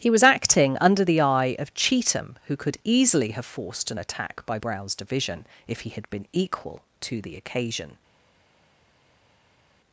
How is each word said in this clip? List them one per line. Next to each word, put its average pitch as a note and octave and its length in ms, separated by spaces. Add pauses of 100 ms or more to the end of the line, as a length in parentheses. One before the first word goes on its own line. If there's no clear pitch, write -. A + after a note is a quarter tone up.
He A#3 80
was A3 140
acting C#3+ 580
under F#3+ 240
the D#3+ 160
eye C3 380
of - 160
Cheatham, - 580 (140)
who C#3+ 100
could - 260
easily G#3 480
have G#2+ 140
forced - 460
an A2 80
attack - 480
by A2+ 120
Brown's G2+ 400
Division G2+ 520 (200)
if A2+ 140
he A#2 80
had A2 220
been G2+ 220
equal - 500 (180)
to - 220
the F2+ 120
occasion. A#2 640 (2000)